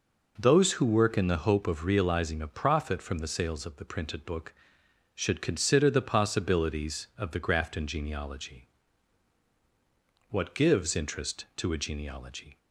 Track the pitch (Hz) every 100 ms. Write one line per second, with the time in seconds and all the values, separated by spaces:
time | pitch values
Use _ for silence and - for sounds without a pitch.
0 | _ _ _ - 117 165 185 - 127 110
1 | 113 110 90 85 110 101 98 78 87 101
2 | 87 85 80 80 78 - 139 156 - 87
3 | - 87 78 - 82 80 80 73 - -
4 | 80 78 - 82 - _ _ _ _ _
5 | _ - - 90 - 85 - 139 143 127
6 | - 110 104 - 85 90 80 78 76 -
7 | - - 95 90 - 82 80 - 76 78
8 | 73 73 71 67 - 65 _ _ _ _
9 | _ _ _ _ _ _ _ _ _ _
10 | _ _ _ 101 87 - 156 127 78 87
11 | 78 - 73 - - - 92 80 - 73
12 | 73 67 65 - - - _